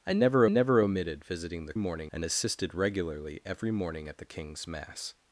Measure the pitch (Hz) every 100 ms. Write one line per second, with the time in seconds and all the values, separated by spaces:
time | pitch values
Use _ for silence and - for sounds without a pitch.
0 | - 98 127 131 113 113 127 120 104 95
1 | 85 73 - 87 85 82 76 110 95 82
2 | 78 - 82 - - - 85 85 101 98
3 | 85 73 76 78 101 92 113 107 87 78
4 | 76 - - - 76 78 - 78 78 -
5 | - - _